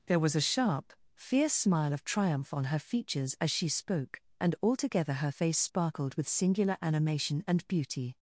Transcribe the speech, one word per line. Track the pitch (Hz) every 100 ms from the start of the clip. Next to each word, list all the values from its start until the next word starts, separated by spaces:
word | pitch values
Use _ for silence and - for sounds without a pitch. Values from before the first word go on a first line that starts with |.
| -
There | 175
was | 156
a | 156
sharp, | - - 240 139 - - -
fierce | _ - 262 302
smile | - 202 165 151
of | 143
triumph | - 214 190 139 139
on | 143
her | 131 151
features | - 240 - 147 135 -
as | 160
she | - 165
spoke; | - - 175 127 - _ _
and | 175 -
altogether | 208 254 269 185 151
her | 135 147
face | - 165 156
sparkled | - 185 165 - 139
with | - 143
singular | - 185 190 190 190
animation | 160 156 156 151 - 143 -
and | 175 -
beauty. | 180 143 - 123 - _